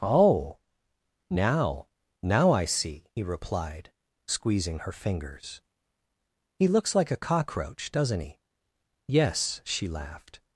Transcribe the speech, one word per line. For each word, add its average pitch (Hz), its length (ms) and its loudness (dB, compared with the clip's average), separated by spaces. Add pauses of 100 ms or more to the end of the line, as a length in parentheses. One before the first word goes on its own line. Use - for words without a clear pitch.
"Oh, 113 560 4 (720)
now 95 580 0 (360)
now 117 280 6
I 95 140 4
see," 78 460 -4
he 113 120 -4
replied, 82 680 -6 (360)
squeezing 87 520 -2
her 90 140 -8
fingers. 73 680 -6 (960)
"He 185 120 4
looks 214 260 2
like 185 160 2
a 127 120 -4
cockroach, - 680 -4
doesn't 120 300 0
he?" 76 200 -10 (680)
"Yes," - 560 0
she - 240 -6
laughed. 78 520 -12 (160)